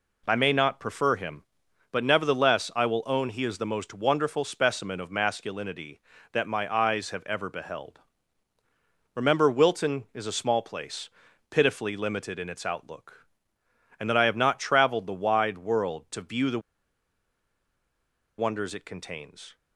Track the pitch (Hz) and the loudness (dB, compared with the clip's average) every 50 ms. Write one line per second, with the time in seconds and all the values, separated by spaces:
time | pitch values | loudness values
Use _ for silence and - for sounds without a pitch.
0 | _ _ _ _ _ - 110 117 131 139 143 139 135 135 - _ - 113 - - | _ _ _ _ _ -2 0 2 2 2 4 4 2 2 0 _ -10 -10 -4 0
1 | 143 139 123 104 95 80 76 73 _ _ _ _ _ _ _ _ _ _ - 123 | 2 2 2 0 -4 -10 -10 -12 _ _ _ _ _ _ _ _ _ _ -4 -2
2 | 120 131 147 156 156 147 139 127 135 135 120 104 - - - 120 120 117 113 113 | 4 4 4 4 4 2 2 4 6 4 4 4 0 -4 -2 0 0 2 0 -2
3 | - - 135 135 135 123 110 123 131 120 104 - 110 107 110 107 95 - - 98 | -2 -2 -2 -2 -2 -4 -4 -4 -4 -4 -4 -4 -4 -4 -2 -4 -6 -8 -10 -2
4 | 104 131 143 151 151 151 - 147 139 - - _ 131 127 117 - - 95 95 90 | 2 2 2 2 0 -2 -2 -4 -6 -6 0 _ 2 2 2 0 -8 -6 -6 -8
5 | 90 85 95 104 104 104 101 - - 107 95 101 104 95 87 82 78 76 71 _ | -8 -6 -2 0 0 0 0 -2 -10 -8 -8 -6 -8 -8 -8 -10 -14 -16 -16 _
6 | _ _ - - - _ - 117 107 101 110 107 104 - 110 113 113 110 110 107 | _ _ -20 -20 -20 _ -4 -4 -2 -2 -2 -4 -4 -2 0 2 2 2 0 -2
7 | 101 - - 92 - - 107 98 98 92 - 87 78 - 90 78 69 - _ - | -4 -6 -10 -10 -6 -6 -6 -6 -6 -8 -8 -10 -8 -8 -10 -10 -10 -14 _ -20
8 | _ _ _ _ _ _ _ _ _ _ _ _ _ _ _ _ _ _ _ _ | _ _ _ _ _ _ _ _ _ _ _ _ _ _ _ _ _ _ _ _
9 | _ _ _ 123 123 143 156 156 156 143 120 123 151 175 175 - 165 147 139 135 | _ _ _ 2 4 4 6 6 4 4 8 8 6 6 6 2 -2 -2 -2 -4
10 | 117 _ _ 127 104 107 101 - - 123 117 117 110 - 104 85 73 - - - | -8 _ _ -10 -8 -6 -6 -2 0 2 0 0 0 -4 -10 -10 -10 -10 -12 -14
11 | - - _ _ _ - _ _ _ _ - 156 143 135 - - 117 104 104 101 | -14 -16 _ _ _ -20 _ _ _ _ 2 2 2 2 2 -2 -6 -6 -4 -4
12 | 104 104 104 101 - - 92 87 90 90 87 - - 92 87 80 _ - 80 - | -4 -4 -4 -4 -6 -8 -8 -8 -8 -10 -10 -8 -6 -6 -6 -6 _ -14 -18 -18
13 | _ - - - _ _ _ _ _ _ _ _ _ _ _ _ _ _ - _ | _ -20 -20 -20 _ _ _ _ _ _ _ _ _ _ _ _ _ _ -12 _
14 | 110 110 117 117 117 117 104 113 127 135 - - - - 143 135 135 127 120 113 | -2 2 4 4 4 4 4 4 2 2 2 0 -2 2 6 6 6 6 2 -4
15 | 98 98 98 90 95 110 110 110 110 107 101 90 87 104 113 110 101 90 80 78 | -4 -6 -8 -2 0 2 4 4 2 0 -2 -6 -4 -2 0 0 0 -2 -4 -8
16 | - _ - 107 87 _ 113 120 135 135 120 117 - _ _ _ _ _ _ _ | -12 _ -12 -14 -12 _ -4 -2 -2 0 -2 -4 -6 _ _ _ _ _ _ _
17 | _ _ _ _ _ _ _ _ _ _ _ _ _ _ _ _ _ _ _ _ | _ _ _ _ _ _ _ _ _ _ _ _ _ _ _ _ _ _ _ _
18 | _ _ _ _ _ _ _ - 113 110 110 104 101 90 98 98 _ - 104 90 | _ _ _ _ _ _ _ -2 -2 0 0 -2 -4 -6 -6 -12 _ -12 -14 -14
19 | - - 87 78 73 71 - - - - - _ _ _ _ | -12 -12 -12 -12 -12 -16 -18 -20 -20 -20 -20 _ _ _ _